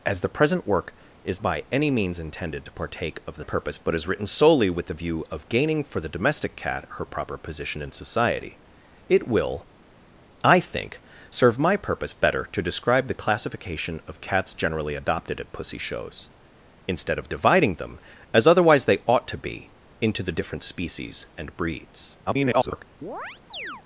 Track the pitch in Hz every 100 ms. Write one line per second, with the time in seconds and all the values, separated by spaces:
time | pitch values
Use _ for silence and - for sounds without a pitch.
0 | - 98 95 - 147 180 - 90 - -
1 | - - - 92 101 78 - 131 151 127
2 | 92 85 80 - 87 71 - - 78 -
3 | 82 - - 78 73 90 - - - 82
4 | 80 92 101 - 151 156 98 85 - 82
5 | 85 80 - 78 - 117 156 156 - 95
6 | 80 82 120 151 202 - - 67 - -
7 | 78 - 73 69 - 73 73 78 71 -
8 | 76 113 117 65 - - - - - -
9 | - 185 - 104 67 67 - - - -
10 | - - - - 127 180 - - 50 -
11 | - - - - 127 117 165 202 - 85
12 | 73 - 80 67 - - 85 - - 127
13 | 127 - - 107 - - 98 78 - 80
14 | - - - 95 - - 85 80 76 71
15 | 76 82 - - - - - - - 60
16 | - - - - - - - - - 87
17 | - 73 - 73 110 180 131 82 60 60
18 | - - - 113 143 180 165 147 120 98
19 | - 123 - - - 57 - - - -
20 | 113 98 90 82 - 82 - - 82 -
21 | 58 - - - 78 - 82 73 - -
22 | - - - 117 135 127 123 - - -
23 | 170 339 698 1077 - 1077 1077 1077